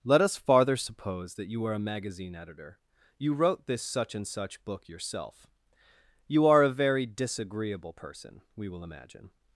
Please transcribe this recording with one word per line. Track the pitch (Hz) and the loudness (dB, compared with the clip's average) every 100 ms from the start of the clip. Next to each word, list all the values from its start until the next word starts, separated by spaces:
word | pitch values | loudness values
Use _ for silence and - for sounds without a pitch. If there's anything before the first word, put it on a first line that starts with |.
Let | 120 147 | 6 4
us | 190 | 4
farther | - - 131 127 131 | 0 4 6 6 0
suppose | - 110 101 92 90 | -6 -10 -8 -8 -10
that | - 98 | -10 -8
you | 113 | -4
are | 113 | -2
a | 107 | -2
magazine | 104 107 104 90 92 | -4 -6 -8 -10 -12
editor. | 85 85 80 76 - _ _ _ _ | -12 -14 -16 -18 -20 _ _ _ _
You | 147 | -2
wrote | 143 170 185 - | 2 2 2 -4
this | 123 | -6
Such | - 127 117 | -4 -4 -4
and | 107 101 | -6 -8
Such | - 98 - | -8 -8 -10
book | - 98 - | -12 -12 -12
yourself. | 85 - 98 64 _ - _ _ _ _ _ _ _ _ | -12 -8 -8 -10 _ -20 _ _ _ _ _ _ _ _
You | 151 156 | 4 8
are | 151 | 8
a | 139 | 6
very | 127 139 135 | 4 2 2
disagreeable | 123 104 127 - 101 107 107 98 85 | -2 -4 -4 -4 -6 -4 -4 -6 -10
person | - 73 - - - _ | -14 -16 -16 -18 -20 _
(we | - 101 | -10 -8
will | 90 | -8
imagine). | 85 73 62 - 95 _ _ | -12 -14 -18 -20 -20 _ _